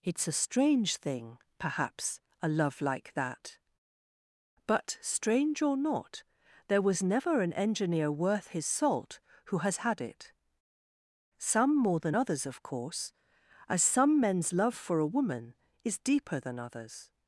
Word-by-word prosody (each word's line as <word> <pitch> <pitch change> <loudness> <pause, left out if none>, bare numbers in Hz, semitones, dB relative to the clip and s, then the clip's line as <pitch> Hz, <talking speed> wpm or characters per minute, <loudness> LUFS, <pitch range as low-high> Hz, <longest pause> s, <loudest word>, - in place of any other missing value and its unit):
It's 175 -2 -1
a - - -1
strange 255 - +3
thing, 120 -4 -7 0.2
perhaps, - - -3 0.2
a - - -1
love 155 -3 0
like 135 -2 -3
that; - - -6 1.1
but, - - 0
strange 290 +8 +1
or 285 -2 +2
not, 310 +10 -3 0.4
there 200 0 +4
was 195 -2 +2
never 255 - +2
an 175 -3 -1
engineer 185 -6 0
worth 185 +7 0
his 165 -5 -5
salt 295 - 0 0.3
who 190 - -2
has 190 0 0
had 230 -2 -1
it - - -11 1.1
some 255 +6 +4
more 200 - +3
than 160 -1 -2
others, 175 - 0
of 135 -2 -10
course 125 -3 -6 0.6
as 180 -2 +4
some 285 +4 +6
men's 185 - +2
love 205 +7 +2
for 170 -7 -2
a 155 - +2
woman 150 - -2 0.3
is 225 -4 -1
deeper 270 - 0
than 125 -1 -8
others. 120 - -12
190 Hz, 145 wpm, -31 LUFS, 150-255 Hz, 1.1 s, some